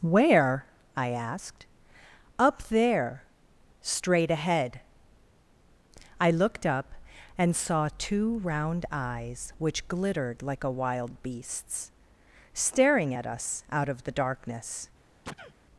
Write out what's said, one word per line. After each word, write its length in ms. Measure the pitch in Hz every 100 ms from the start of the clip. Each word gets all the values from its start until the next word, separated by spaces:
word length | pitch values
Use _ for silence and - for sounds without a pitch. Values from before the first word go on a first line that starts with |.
"Where?" 640 | 165 190 311 196 131 135 - _ _ -
I 140 | 123
asked. 560 | 120 117 160 - - - _ _ - - - - -
"Up 240 | 262 -
there; 640 | - 220 240 196 120 127 - _ _ _ _ _
straight 500 | - - - 175 165
ahead." 500 | 160 165 170 127 - - - - - _ _ _ _ _ _ _ - - -
I 120 | 175
looked 340 | 165 202 -
up 300 | 170 135 - - - - - -
and 180 | 175
saw 320 | 165 - 160 151 -
two 400 | - 208 220 233
round 480 | 180 151 156 175 -
eyes 600 | 147 123 120 117 123 - -
which 280 | 156 - -
glittered 540 | 180 196 160 127 117
like 220 | 139 135
a 80 | 135
wild 500 | 127 127 123 120 123
beast's, 680 | 131 120 123 - - - - _ _ _ _ - -
staring 640 | - - - 269 277 147
at 160 | 123 117
us 380 | 117 - - -
out 180 | 147 143
of 160 | 127
the 80 | -
darkness. 760 | 131 131 131 - 117 - - - _ _ _ - 784 587 _ _